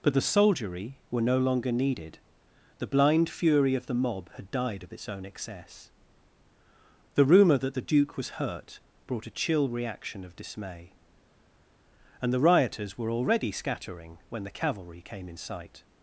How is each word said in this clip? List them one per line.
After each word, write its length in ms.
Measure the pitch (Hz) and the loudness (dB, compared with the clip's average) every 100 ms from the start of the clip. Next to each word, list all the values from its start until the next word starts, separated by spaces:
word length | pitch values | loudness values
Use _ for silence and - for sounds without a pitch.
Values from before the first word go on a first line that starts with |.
But 120 | 147 | 2
the 80 | 135 | 2
soldiery 800 | - 202 208 175 104 90 113 135 _ | 2 4 4 4 -2 -6 -8 -12 _
were 100 | 120 | 0
no 160 | 117 131 | 2 4
longer 340 | 131 127 123 | 2 2 0
needed. 480 | 120 139 127 80 - _ _ _ _ _ _ | 0 0 -2 -8 -14 _ _ _ _ _ _
The 80 | 113 | 0
blind 420 | 139 143 160 165 | 4 6 6 2
fury 460 | - 165 147 135 | 2 4 6 4
of 100 | 131 | 2
the 80 | - | 0
mob 380 | 123 127 98 90 | 0 0 -2 -8
had 160 | - 98 | -16 -6
died 320 | 131 123 98 | -2 -2 -4
of 100 | 90 | -10
its 140 | - - | -12 -10
own 180 | 98 | -8
excess. 680 | 95 - - 95 90 - - _ _ _ _ _ _ _ _ _ _ _ _ | -10 -10 -12 -12 -16 -20 -20 _ _ _ _ _ _ _ _ _ _ _ _
The 120 | - | 2
rumour 320 | 135 185 190 135 | 6 8 8 4
that 160 | 135 | 0
the 80 | 135 | -4
Duke 340 | - 147 143 | 0 2 2
was 220 | - 123 - | -4 -10 -6
hurt 420 | 127 87 - - _ _ - | -6 -6 -12 -20 _ _ -8
brought 200 | 120 113 | -8 -6
a 40 | |
chill 380 | - - 156 139 | -8 -2 0 0
reaction 540 | 120 120 101 - 101 | -2 -6 -8 -12 -12
of 140 | 92 90 | -12 -12
dismay, 560 | - - 98 87 85 _ _ _ _ _ _ _ _ _ _ _ _ _ | -12 -10 -10 -10 -16 _ _ _ _ _ _ _ _ _ _ _ _ _
and 120 | 123 | -2
the 80 | 127 | 2
rioters 560 | 156 175 123 - 104 - | 4 4 2 -2 -8 -4
were 140 | 113 | -4
already 400 | 117 131 233 110 | -2 0 0 -2
scattering 680 | - 143 120 - 87 82 85 _ | -4 -6 -6 -10 -14 -14 -20 _
when 140 | 117 | -10
the 80 | 98 | -8
cavalry 500 | - 160 104 87 87 | -4 -4 -4 -12 -16
came 280 | - 104 90 | -14 -12 -12
in 80 | 82 | -12
sight. 480 | - 92 85 - _ _ | -10 -10 -12 -20 _ _